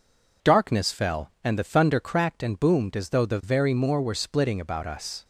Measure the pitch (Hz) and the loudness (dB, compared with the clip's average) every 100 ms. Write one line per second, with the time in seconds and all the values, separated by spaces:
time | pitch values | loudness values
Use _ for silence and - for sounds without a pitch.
0 | _ _ _ _ - 185 - 107 92 - | _ _ _ _ 4 4 4 -2 -2 -2
1 | 95 80 76 _ 123 104 - 151 160 135 | -4 -4 -8 _ -4 -2 2 2 4 2
2 | - 175 170 _ 120 104 151 170 101 104 | -2 -2 -2 _ -6 0 2 2 0 -4
3 | 95 131 113 107 98 131 139 123 131 147 | -2 0 0 -2 0 0 2 0 0 0
4 | 123 104 - 147 131 98 82 80 80 73 | -2 -4 -2 0 0 -2 -4 -6 -6 -8
5 | - - | -10 -12